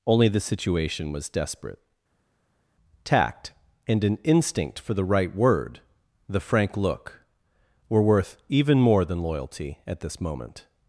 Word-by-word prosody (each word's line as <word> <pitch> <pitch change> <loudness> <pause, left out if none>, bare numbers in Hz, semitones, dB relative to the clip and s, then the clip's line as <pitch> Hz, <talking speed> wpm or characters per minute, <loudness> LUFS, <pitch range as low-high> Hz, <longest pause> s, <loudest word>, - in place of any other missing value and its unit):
Only 115 0 +6
the 105 0 +1
situation 85 -6 -3
was 70 -1 -7
desperate. - - -6 1.3
Tact, - - +1 0.4
and 110 -2 +1
an 105 +1 +1
instinct 165 +1 +1
for 115 - -5
the 95 -2 -1
right 95 -3 +1
word, 115 0 +1 0.5
the - - -2
frank 105 -3 0
look, 100 -2 -4 0.7
were 110 -1 +4
worth 105 -2 +2
even 145 -1 +4
more 110 -7 +5
than 85 -1 -5
loyalty 80 -6 -7
at - - -8
this - - -9
moment. - - -9
105 Hz, 140 wpm, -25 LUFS, 90-115 Hz, 1.3 s, Only